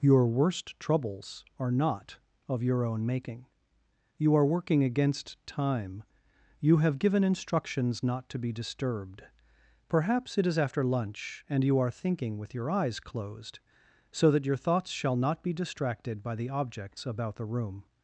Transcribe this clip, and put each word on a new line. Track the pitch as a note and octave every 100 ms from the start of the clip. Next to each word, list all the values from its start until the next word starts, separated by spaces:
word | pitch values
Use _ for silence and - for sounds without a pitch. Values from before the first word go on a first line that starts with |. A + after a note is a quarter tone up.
Your | C#3 C3+
worst | A#2+ A#2 E3 - - -
troubles | - D#3 A#2 G2 - - - -
are | B2+
not | B2 D#3 G2+ - - _ _ -
of | B2+
your | B2 B2
own | A#2+ A2
making. | A2+ B2+ B2+ A#2 B2+ _ _ _ _ _ _ _
You | D3+
are | D3+
working | C#3+ F3 - D3+
against | C3+ A#2+ C#3+ C#3 - -
time; | - - C#3 B2+ F#2+ G2 - _ _ _ _ _
you | D3 D#3+
have | D#3+ C#3
given | G3+ G3+
instructions | F#3+ F#3 - E3 - - B2 A2
not | B2 B2+ -
to | B2+
be | A#2+
disturbed. | A2+ A2+ - C3 A2 F#2+ G2 - _ _ _ _ _ _
Perhaps | E3 E3+ B3 B3+ -
it | F3+
is | D#3+
after | C#3+ -
lunch, | B2+ B2+ G#2 G#2 - - -
and | C#3
you | C3+ C3+
are | B2
thinking | - F#3 F3+ A#2+ G#2
with | G#2+
your | B2 B2
eyes | G3 C#3+ G#2+
closed, | - A#2+ G2+ G#2+ A2 - _ _ _ _ _
so | - D#3+
that | D3 C3+
your |
thoughts | C3+ - F3+ -
shall | - C#3
not | B2 C3 D#3+
be | F3+
distracted | E3 F3 - C3 A2+ B2 G#2+
by | A2+
the | A2 A#2+
objects | C#3 B2+ A2 G2 -
about | C3 A2 A2+ G#2
the | A2
room. | A#2+ A2 G2 - _